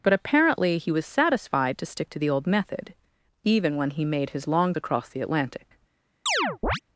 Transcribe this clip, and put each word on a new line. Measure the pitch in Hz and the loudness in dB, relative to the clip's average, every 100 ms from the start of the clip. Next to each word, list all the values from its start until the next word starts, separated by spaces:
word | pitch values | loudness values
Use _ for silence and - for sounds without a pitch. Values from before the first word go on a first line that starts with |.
But | 196 | 4
apparently | 190 - 294 320 - 180 170 | 2 2 4 4 4 0 0
he | - | 0
was | 160 | -2
satisfied | - - 320 269 - 139 131 - | 0 2 2 2 0 0 0 -2
to | |
stick | 165 - 160 | -8 -8 -8
to | 147 | -2
the | 147 | 0
old | 139 143 | 0 0
method, | 208 - - - - _ _ _ _ | 0 -2 -8 -12 -20 _ _ _ _
even | 208 220 170 | 2 2 2
when | 147 139 | 0 -2
he | 143 | -2
made | 151 147 139 | -2 0 -2
his | 143 - | -4 0
long | 160 180 170 | 2 2 -2
across | - 120 - | -2 -4 -4
the | 131 | -8
Atlantic. | 120 156 131 - _ _ _ _ _ _ - 554 330 480 - - _ | -2 0 -2 -6 _ _ _ _ _ _ -4 -2 -4 -4 -4 -4 _